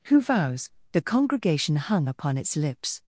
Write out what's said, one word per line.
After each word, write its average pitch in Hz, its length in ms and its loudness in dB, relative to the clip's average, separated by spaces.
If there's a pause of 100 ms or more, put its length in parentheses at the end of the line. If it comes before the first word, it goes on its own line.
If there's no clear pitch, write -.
Who 285 160 6
vows" 156 480 -2 (240)
The 170 80 4
congregation 214 760 0
hung 151 300 0
upon 135 300 -4
its - 200 -4
lips. 147 440 -6 (200)